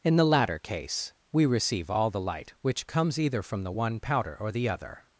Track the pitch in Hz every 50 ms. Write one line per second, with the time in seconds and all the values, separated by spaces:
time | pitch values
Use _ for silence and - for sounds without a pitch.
0 | - 170 165 170 160 156 156 143 120 87 85 78 - - 107 82 - - - -
1 | - - _ _ _ _ - 156 156 135 123 113 - - 117 92 82 76 101 107
2 | 110 113 95 101 92 92 82 78 - - - _ - 135 123 - - - - 160
3 | 160 165 139 156 156 143 127 107 92 - - 98 95 92 92 110 113 113 113 110
4 | - 123 151 127 110 85 73 - 104 107 101 120 120 113 90 - - - - -
5 | _ _ _